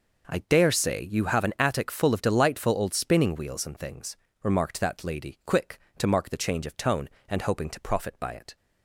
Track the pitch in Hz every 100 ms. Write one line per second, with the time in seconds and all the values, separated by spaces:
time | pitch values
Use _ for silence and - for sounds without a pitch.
0 | _ _ - 90 - 151 170 - - 53
1 | 80 107 95 120 104 - 139 135 - -
2 | - 151 113 110 147 135 120 101 101 -
3 | - 170 113 78 69 65 - 73 69 64
4 | - - _ _ 107 95 82 - 90 -
5 | 87 76 71 - - 185 - - _ -
6 | 101 98 - - - 87 76 - 131 87
7 | 69 _ _ 98 - 98 78 - - 98
8 | - _ 65 60 - - _ _